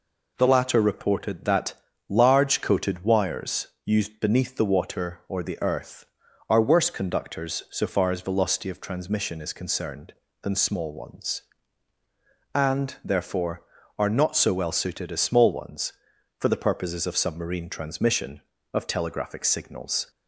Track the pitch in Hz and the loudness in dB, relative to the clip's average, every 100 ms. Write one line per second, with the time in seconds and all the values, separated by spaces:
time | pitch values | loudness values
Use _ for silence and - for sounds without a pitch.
0 | _ _ _ - 131 131 127 120 104 - | _ _ _ 2 6 6 4 4 4 2
1 | - 98 - 92 - 98 - - _ _ | 0 0 -2 -4 0 0 0 -14 _ _
2 | _ 101 123 135 139 - - 95 - 87 | _ 4 6 6 4 0 2 2 2 -2
3 | 95 110 95 67 - - - _ - 107 | 2 2 2 -4 -6 -6 -8 _ 0 2
4 | 101 _ 104 120 127 - 104 95 87 - | 2 _ 2 2 0 0 2 2 0 -6
5 | 90 87 _ 95 87 85 95 80 - - | -6 -8 _ -6 -4 -4 -2 -2 -6 -20
6 | - _ _ _ - 113 113 170 - - | -20 _ _ _ 2 2 6 4 2 -4
7 | 95 87 - - 82 - - - 104 - | -2 -2 -4 -8 -8 -8 -10 -4 0 2
8 | 92 90 98 95 92 - 95 90 - 90 | 2 0 -2 0 0 -2 -6 -8 -8 -8
9 | 90 104 - 80 78 - 87 - 78 67 | -4 -4 -4 -8 -8 -8 -6 -4 -4 -8
10 | - _ _ _ 98 98 - 98 78 76 | -16 _ _ _ -4 -2 0 -2 -4 -8
11 | 58 - - - _ _ _ _ _ _ | -12 -10 -8 -8 _ _ _ _ _ _
12 | _ _ _ _ _ 143 139 135 135 - | _ _ _ _ _ 0 2 2 -2 -6
13 | - 95 - 95 87 85 _ _ _ - | 0 0 0 -2 -2 -4 _ _ _ -2
14 | 104 117 151 - 113 92 85 - 92 - | 0 2 2 2 2 2 -2 -2 -4 -6
15 | 87 85 - 120 113 73 - 73 - _ | -8 -4 2 6 6 4 -10 -8 -10 _
16 | _ _ _ _ 127 107 110 92 90 85 | _ _ _ _ 0 2 0 0 -4 -4
17 | 90 - 90 82 85 90 85 - 80 - | -4 -2 -4 -4 -6 -4 -6 -8 -10 0
18 | 117 - 65 71 _ _ _ 110 - 95 | 0 0 -6 -12 _ _ _ -6 -4 -4
19 | 82 80 64 - - - - 71 - - | -4 -4 -6 -4 -4 -4 -6 -12 -6 -6
20 | - _ | -6 _